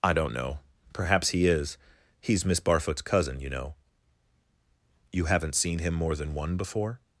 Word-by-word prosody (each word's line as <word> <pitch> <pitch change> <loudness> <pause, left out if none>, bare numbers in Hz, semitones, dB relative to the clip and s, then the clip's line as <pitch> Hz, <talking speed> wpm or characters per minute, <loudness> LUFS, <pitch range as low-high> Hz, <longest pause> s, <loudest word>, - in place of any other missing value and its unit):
"I - - +6
don't - - +1
know. 65 +4 -5 0.3
Perhaps - - +3
he 90 0 +3
is. 80 -4 +2 0.4
He's 100 -6 +1
Miss 90 -2 +3
Barfoot's 85 -2 +1
cousin, 65 0 +1
you 70 0 -8
know." 65 +4 -7 1.4
"You 90 -2 -1
haven't 80 -5 +1
seen 85 +4 +3
him 85 0 -1
more 80 -1 0
than 75 0 -6
one 75 +4 -3
before?" 105 +5 -4
80 Hz, 165 wpm, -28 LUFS, 75-90 Hz, 1.4 s, I